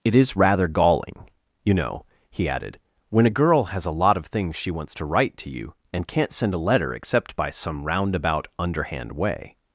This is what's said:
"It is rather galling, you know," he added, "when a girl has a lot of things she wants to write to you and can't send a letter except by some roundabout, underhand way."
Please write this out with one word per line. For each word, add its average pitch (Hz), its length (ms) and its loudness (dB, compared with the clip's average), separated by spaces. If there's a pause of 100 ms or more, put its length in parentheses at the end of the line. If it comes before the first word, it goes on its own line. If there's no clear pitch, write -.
"It 110 120 2
is 131 200 6
rather 95 320 4
galling, 82 600 0 (340)
you 104 100 2
know," 67 320 -2 (240)
he 85 200 -4
added, 50 300 -8 (300)
"when 113 160 4
a 117 40 6
girl 143 380 4
has 92 200 -6
a 87 60 0
lot 92 260 4
of 82 100 -6
things 92 280 -4
she - 160 -6
wants 80 220 -8
to 80 120 -8
write 90 320 0
to - 120 -12
you 58 240 -10 (180)
and 87 140 -4
can't - 260 -2
send 101 220 -2
a 87 40 -2
letter 82 360 0
except - 420 -4
by 73 140 -2
some 73 340 -6
roundabout, 82 640 -2 (100)
underhand 78 540 -6
way." 87 440 -6 (180)